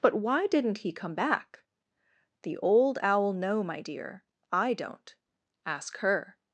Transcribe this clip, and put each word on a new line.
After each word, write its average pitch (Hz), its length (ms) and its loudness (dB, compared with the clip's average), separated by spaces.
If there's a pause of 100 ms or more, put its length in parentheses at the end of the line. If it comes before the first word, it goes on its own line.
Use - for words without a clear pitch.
But - 140 6
why 247 320 0
didn't 247 320 2
he 180 120 -4
come 170 220 -8
back?" - 500 -2 (800)
'The - 160 -6
Old 240 440 4
Owl 202 320 2
know, 190 300 -2
my 156 180 -6
dear, - 440 -10 (280)
I 220 220 2
don't. - 400 -8 (520)
Ask 147 320 -8
her." 190 400 -2 (160)